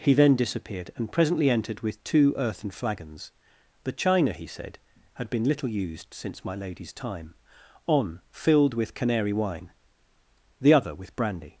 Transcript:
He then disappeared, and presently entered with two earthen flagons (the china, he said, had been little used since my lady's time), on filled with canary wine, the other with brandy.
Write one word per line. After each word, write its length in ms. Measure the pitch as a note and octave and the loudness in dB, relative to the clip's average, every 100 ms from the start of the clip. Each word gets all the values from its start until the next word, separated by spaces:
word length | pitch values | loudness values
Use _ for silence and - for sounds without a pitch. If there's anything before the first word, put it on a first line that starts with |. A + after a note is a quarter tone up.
He 140 | - | 4
then 200 | C3+ D3 | 6 6
disappeared, 540 | B2+ A#2+ - - F#2+ F2+ | 6 2 -4 -8 -10 -8
and 160 | - A2+ | -8 -4
presently 360 | - D#3 D#3+ C#3+ | 2 2 4 2
entered 300 | A#2 G#2+ G#2 | 2 -2 -4
with 220 | G#2+ - | -4 -6
two 300 | - D#3 C#3+ | 0 4 4
earthen 360 | - A#2+ G2 G2+ | 2 -4 -4 -10
flagons 600 | - A#2 G#2 D#2 D#2 - _ _ _ _ _ | -6 -6 -6 -10 -14 -18 _ _ _ _ _
(the 80 | - | -10
china, 420 | C3 F#3 F#3 C3+ | -2 2 4 2
he 140 | E2+ E2 | 0 -10
said, 320 | - - - _ _ _ | -12 -14 -14 _ _ _
had 160 | - A#2 | -10 -4
been 140 | A#2 | 0
little 260 | A#2+ C#3 B2+ | 0 0 -2
used 420 | G#2+ F2+ D#2+ - | -2 -4 -6 -14
since 320 | - G#2+ F2+ | -10 -10 -8
my 120 | G2 | -8
lady's 360 | G2 F#2+ F2 F2+ | -8 -8 -10 -14
time), 440 | - B2 F#2 D#2+ - _ - - _ | -10 -8 -8 -10 -18 _ -20 -20 _
on 360 | - D3+ G2+ F#2+ _ | 0 2 2 -6 _
filled 420 | - - D3+ C#3+ | -2 4 6 4
with 220 | A#2 A2 | 2 -4
canary 380 | - A#2+ A#2 G#2 | -2 0 0 0
wine, 380 | G#2 G#2 D#2+ E2+ _ _ _ _ _ _ _ _ _ | 0 -2 -6 -12 _ _ _ _ _ _ _ _ _
the 140 | C3+ | 4
other 220 | D3+ E2+ | 4 2
with 200 | D#2 F#2 | -10 -12
brandy. 340 | - A2 F2+ D2+ _ | -4 -4 -4 -12 _